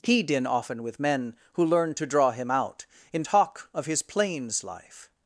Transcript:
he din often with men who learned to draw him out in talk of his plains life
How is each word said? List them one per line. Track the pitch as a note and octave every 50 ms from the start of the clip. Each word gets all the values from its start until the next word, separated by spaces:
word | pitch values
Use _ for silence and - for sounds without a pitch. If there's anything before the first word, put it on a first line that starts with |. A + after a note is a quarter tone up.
| -
he | - A#3+ A#3+ F#3
din | D3 D3 C3 B2+
often | B2+ B2 A#2+ A#2+ - B2+ A#2 A#2
with | A#2 A2+ -
men | C#3+ D3 C#3+ C3 B2 A#2 A2+ _ _ _ _
who | - F3
learned | D#3+ E3+ E3+ E3+ D#3+ D3+
to | - D#3
draw | C#3 C#3+ D3 C#3 B2+
him | A2+ A#2+ B2 B2
out | C3 C3+ A#2+ - - - - _ _ - _ _
in | - E3
talk | D#3 - - G3+ F#3+ - - - - _
of | - E3 -
his | D#3 D#3+ -
plains | - - - G3+ G#3 G3 E3+ C#3+ B2+ A2+ G2+ -
life | - F#2+ F2 E2+ - - - - - _ _ _ _